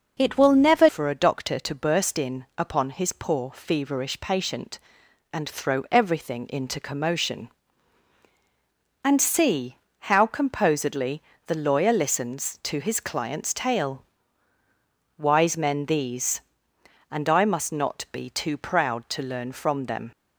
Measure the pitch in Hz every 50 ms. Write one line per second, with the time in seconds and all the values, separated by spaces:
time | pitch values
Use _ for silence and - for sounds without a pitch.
0 | _ _ _ - 262 254 - - 277 277 277 269 277 302 320 - 330 311 - -
1 | 147 143 143 - - 160 - - - - 147 - _ - 151 135 - 151 156 190
2 | 196 - - 165 139 127 127 131 127 _ _ - - - - 147 131 135 135 -
3 | 185 180 - _ - - 160 135 123 127 - - - - 165 151 139 - 143 127
4 | 131 135 - - - - 190 190 185 - - 123 - - - - _ _ _ _
5 | _ _ _ _ _ _ - 160 151 - - - - 143 131 131 139 - - -
6 | 226 180 165 156 - - 123 117 123 - - 139 131 127 - - - - 139 143
7 | 151 165 170 160 - - 123 - 107 - _ _ _ _ _ _ _ _ _ _
8 | _ _ _ _ _ _ _ _ _ _ _ _ _ _ _ _ _ _ _ _
9 | - 277 285 269 - - - - 330 269 175 139 123 127 - _ _ _ _ _
10 | - - 202 190 220 226 - - 285 262 - - 214 170 151 147 - 147 - 139
11 | 127 127 143 160 _ _ _ _ _ - 170 160 147 147 139 143 175 220 240 196
12 | 147 - - - 127 120 127 139 - - - - - - - 147 143 196 226 -
13 | _ - - 143 120 117 139 156 - - - - - 254 247 202 147 139 135 135
14 | _ _ _ _ _ _ _ _ _ _ _ _ _ _ _ _ _ _ _ _
15 | _ _ _ - 151 147 147 156 165 170 - 165 156 143 143 147 143 139 160 147
16 | 135 123 120 123 - - - - _ _ _ _ _ _ _ _ _ _ _ _
17 | _ _ - 151 147 156 156 175 202 220 185 156 - - 160 147 143 127 - -
18 | - _ - 131 123 127 _ - - 160 143 139 - - 185 175 151 131 117 117
19 | 117 _ - - 135 127 127 123 123 123 127 - - 156 143 139 131 110 113 110
20 | 113 117 _ _ _ _ _